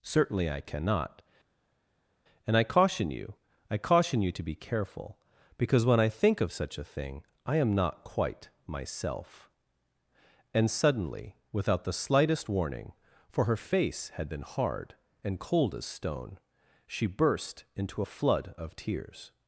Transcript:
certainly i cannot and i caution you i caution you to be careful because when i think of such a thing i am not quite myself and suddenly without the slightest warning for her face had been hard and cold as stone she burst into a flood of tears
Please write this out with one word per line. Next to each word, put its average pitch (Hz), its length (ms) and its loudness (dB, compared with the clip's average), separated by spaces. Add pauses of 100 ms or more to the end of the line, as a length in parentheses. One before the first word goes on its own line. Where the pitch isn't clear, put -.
certainly 98 480 2
i 73 120 -4
cannot 82 600 -2 (1300)
and 113 100 4
i 113 60 6
caution 151 480 2
you 58 240 -8 (360)
i 107 60 -2
caution 170 440 2
you 92 120 2
to - 100 -6
be 80 120 -4
careful - 640 -6 (380)
because 120 280 4
when 120 140 6
i 110 100 6
think 208 320 4
of 90 120 0
such - 240 -6
a 71 80 -8
thing 69 380 -8 (240)
i 143 100 0
am 123 160 2
not 92 300 0
quite - 460 -4 (180)
myself 69 840 -8 (1000)
and 110 180 4
suddenly 78 680 -2 (160)
without 98 320 0
the 92 80 -2
slightest 151 560 2
warning 73 460 -2 (360)
for 123 160 0
her 110 120 2
face - 600 -2
had 80 100 -4
been 71 160 -6
hard 65 520 -4 (280)
and 95 160 -4
cold 143 340 2
as 57 120 -8
stone 69 540 -8 (480)
she - 180 -4
burst 101 600 -2 (100)
into 98 260 -4
a 101 120 -4
flood 95 460 0
of 80 200 -10
tears - 560 -8 (140)